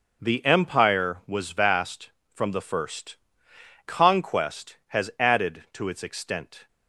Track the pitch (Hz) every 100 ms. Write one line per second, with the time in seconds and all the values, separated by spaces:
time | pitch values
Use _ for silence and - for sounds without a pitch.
0 | _ _ 110 120 139 170 175 135 110 98
1 | 90 90 - 101 85 87 101 90 87 -
2 | - _ _ - 104 95 - 90 76 -
3 | - - _ _ _ - - - - -
4 | 175 190 - 92 76 - - - _ 113
5 | 104 - 120 117 90 80 _ - 98 87
6 | 85 - - 90 - - _ _